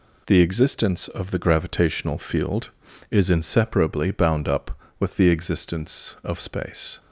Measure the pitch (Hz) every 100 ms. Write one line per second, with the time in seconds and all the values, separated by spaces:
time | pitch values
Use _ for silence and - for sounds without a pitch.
0 | _ _ - 92 87 104 139 - 104 90
1 | - - 92 95 - 80 87 - 85 -
2 | 78 76 - 80 - 101 - _ - -
3 | - 107 92 85 - - 110 104 80 76
4 | 85 - 82 78 76 69 - - - _
5 | 95 - 90 82 82 80 - 82 78 -
6 | - - - 85 - - - - - -
7 | _